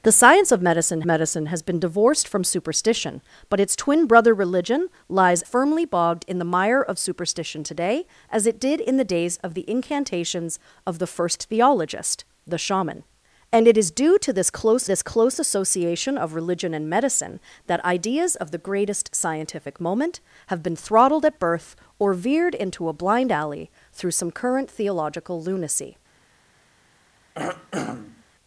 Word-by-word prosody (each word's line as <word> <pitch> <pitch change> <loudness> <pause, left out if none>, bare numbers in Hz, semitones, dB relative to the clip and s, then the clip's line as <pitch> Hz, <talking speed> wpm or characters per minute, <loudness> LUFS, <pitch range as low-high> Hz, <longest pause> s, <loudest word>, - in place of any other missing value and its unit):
The 220 - +6
science 320 - +10
of 235 -7 +4
medicine 170 -1 +2
medicine 160 -1 0
has 165 0 -5
been 175 -2 -3
divorced 210 - +3
from 200 -3 -2
superstition, 180 +7 0 0.3
but 205 0 0
its 200 - +3
twin 310 +3 +2
brother 230 -2 +7
religion 200 - -1 0.2
lies 180 -2 +4
firmly 290 - 0
bogged 170 - -1
in 185 -1 -5
the 175 - -4
mire 200 +10 +2
of 195 - -5
superstition 170 -3 -4
today 205 - -3 0.3
as 220 0 +1
it 225 -1 0
did 280 +5 0
in 260 +1 0
the 265 - +3
days 175 -3 -2
of 185 -2 -9
the 185 - -8
incantations 190 - -4 0.3
of 185 -2 -6
the 180 - -3
first 175 +4 -3
theologist, 245 +6 +1 0.2
the 170 -2 -5
"shaman." 190 +3 -2 0.5
And 230 0 +5
it 235 -1 +9
is 215 -6 +3
due 320 - +4
to 270 - -1
this 185 -7 +1
close 225 +2 +1
this 190 -4 0
close 230 +6 +1
association 190 - 0
of 170 -11 -4
religion 170 +1 -4
and 155 0 -6
medicine 220 - 0 0.2
that 175 -1 -2
ideas 225 - 0
of 150 - -9
the 175 - -7
greatest 200 +3 -3
scientific 155 -3 -4
moment 245 - -3 0.2
have 185 -4 -6
been 165 -2 -5
throttled 270 +8 +4
at 305 -1 +1
birth 170 -2 -3 0.2
or 200 -1 +2
veered 300 - 0
into 180 -4 -6
a 160 - -4
blind 215 - 0
alley 150 -6 -4 0.2
through 180 -2 -6
some 170 0 -1
current 255 +5 -3
theological 170 -4 -5
lunacy. 180 -4 -4
190 Hz, 160 wpm, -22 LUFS, 170-240 Hz, 0.5 s, science